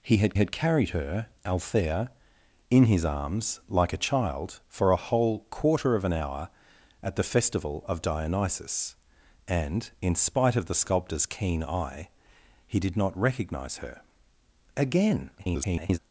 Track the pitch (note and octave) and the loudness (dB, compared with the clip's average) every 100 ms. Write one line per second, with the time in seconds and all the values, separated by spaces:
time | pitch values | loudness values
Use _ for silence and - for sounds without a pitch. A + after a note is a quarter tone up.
0 | - G#2+ G#2 G#2 G#2 - D#3+ D#3+ B2 F2 | 4 4 4 4 0 2 2 2 2 -2
1 | C#2+ G2 A2+ _ F#2+ F#2 - A2+ E2 E2 | -2 -4 -6 _ -4 -4 0 0 2 0
2 | B2 _ _ _ _ _ _ B2+ A#2 F#2 | -4 _ _ _ _ _ _ 6 8 6
3 | D#2+ D2 C#2+ G#2 - - - F#2+ F2 - | 2 -2 -4 -4 -6 -10 -2 2 2 0
4 | - C#3 G2+ C#2 F2 - _ - F#2+ F#2 | -2 0 0 -4 -10 -14 _ 0 4 4
5 | - A#2 A#2 G#2+ _ - D3+ D#3+ C3+ A2 | 2 0 2 -2 _ -2 0 2 2 0
6 | F#2 E2 D2 C#2 E2+ _ _ - _ _ | 0 -2 -2 -6 -10 _ _ -20 _ _
7 | G2 F#2 - B2 - F#2+ D#2 D2 - F2 | -6 -4 0 0 0 -2 -4 -8 -6 -4
8 | F2+ D#2 D#2 F#2 F#2+ - - - - - | -2 -2 -2 0 -2 -4 -8 -8 -8 -14
9 | _ _ - _ - F2+ D2+ F#2+ - - | _ _ -20 _ -2 -2 0 -4 -6 -4
10 | F#2 E2+ - C3+ B2+ A#2 E2+ F2 - F#2 | -2 0 0 2 2 2 -2 -4 0 0
11 | F2+ D#2+ - - F#2+ E2 D2+ F2+ D2 C#2 | 0 -6 -4 -2 -2 0 -2 -4 -4 -8
12 | E2+ _ _ _ _ _ _ G#2 G2 G2 | -16 _ _ _ _ _ _ -2 0 0
13 | F#2+ F2+ A#2+ B2 F2+ C#2 C2+ - B1 A#1+ | -2 0 -2 -2 -6 -8 -10 -10 -12 -14
14 | _ _ _ _ _ _ _ - C#3 E3+ | _ _ _ _ _ _ _ -4 0 2
15 | G#3+ A#2+ C2+ - F2+ E2 G2 E2+ - F2 | 2 0 -4 -8 -4 -2 0 -2 0 -2
16 | _ | _